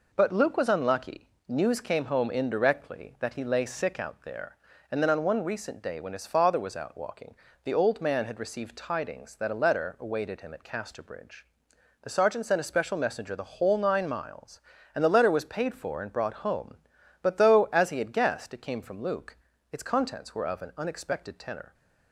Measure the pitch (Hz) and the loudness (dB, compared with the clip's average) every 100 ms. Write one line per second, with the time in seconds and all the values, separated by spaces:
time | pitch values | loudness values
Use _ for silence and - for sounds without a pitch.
0 | _ - 196 185 311 320 240 185 127 127 | _ 2 2 4 2 2 2 2 4 2
1 | - - _ _ - 123 214 240 - 160 | -2 -16 _ _ -6 0 2 0 0 -2
2 | 127 139 120 123 131 110 123 139 - - | 0 0 0 -2 -2 2 2 2 -6 -16
3 | - - 120 139 123 123 123 - 190 185 | -16 -6 -6 -4 -2 -2 -2 -2 -4 -2
4 | 87 - - 58 - _ _ - _ 139 | -10 -10 -12 -12 -12 _ _ -20 _ 0
5 | 156 156 160 226 170 208 - - 98 82 | 2 2 0 0 -2 -6 -8 -8 -8 -8
6 | 92 95 - 165 175 175 95 85 71 - | -10 -10 -2 2 4 2 -4 -8 -12 -10
7 | 73 - - - _ _ - 143 196 220 | -12 -12 -20 -20 _ _ -2 2 2 0
8 | 156 135 113 110 113 - 110 - - 170 | -2 -2 -2 -6 -10 -8 -10 -12 -6 -4
9 | 123 65 67 - 107 110 160 113 82 - | -4 -10 -16 -6 -6 0 0 0 -4 -8
10 | 113 110 101 92 80 80 - 117 104 - | -6 -4 -4 -8 -12 -16 -10 -10 -10 -16
11 | - - - - _ _ _ _ _ _ | -16 -16 -16 -20 _ _ _ _ _ _
12 | - - 196 233 220 185 151 175 165 180 | -4 2 2 2 0 -2 2 -2 0 -2
13 | 120 - 98 95 95 - 180 208 202 196 | -2 -4 -8 -8 -8 0 2 4 2 0
14 | 180 113 - - - - _ - - 143 | 0 -4 -8 -14 -20 -20 _ -20 -10 2
15 | 160 220 226 156 156 208 247 - 92 76 | 6 8 6 4 0 -4 -4 -4 -8 -6
16 | 101 117 110 - 208 123 60 - _ _ | -4 -2 -2 -2 -4 -4 -8 -18 _ _
17 | _ _ 185 185 214 220 - 165 180 131 | _ _ -2 6 10 10 8 4 2 0
18 | 110 160 240 - - 123 - 120 - 98 | -2 2 2 0 -10 -12 -8 -8 -8 -8
19 | 151 120 - - _ _ _ - - 254 | -6 -6 -8 -20 _ _ _ -12 0 0
20 | 254 - - 113 90 90 90 - 165 160 | 0 -6 -10 -6 -4 -4 -8 -8 -8 -8
21 | - - - - - 98 - _ _ _ | -6 -6 -6 -14 -12 -12 -14 _ _ _
22 | _ | _